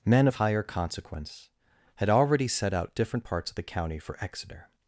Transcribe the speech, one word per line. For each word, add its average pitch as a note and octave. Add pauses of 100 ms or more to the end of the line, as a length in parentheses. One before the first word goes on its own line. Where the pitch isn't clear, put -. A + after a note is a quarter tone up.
Men C3
of C3
higher G#2+
consequence - (480)
had G2+
already C3+
set G2+
out F2
different A#2
parts -
of -
the -
county D#2+
for -
Exeter. E2+ (200)